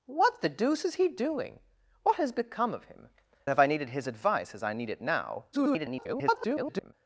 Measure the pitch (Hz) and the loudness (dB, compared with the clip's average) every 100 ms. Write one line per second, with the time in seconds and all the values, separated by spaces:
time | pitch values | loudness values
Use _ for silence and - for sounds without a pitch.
0 | - 294 453 427 160 143 247 311 359 - | -6 2 2 2 -4 0 0 0 -2 0
1 | 370 269 269 294 - - _ _ _ _ | 0 2 -2 -2 -6 -12 _ _ _ _
2 | - - 285 233 233 - 233 127 - - | 2 2 0 0 -4 -2 -2 -2 -10 -20
3 | 117 _ _ _ - 139 139 151 131 135 | -20 _ _ _ 0 6 6 4 -2 -4
4 | 127 110 196 180 87 101 107 107 113 98 | -6 -2 0 0 -4 -6 -4 -4 -6 -4
5 | 131 151 58 73 - 277 285 262 147 127 | -2 -2 -4 -10 -6 0 0 0 -2 -6
6 | - 269 285 453 214 302 262 - - - | -4 0 0 2 0 -2 -2 -6 -10 -20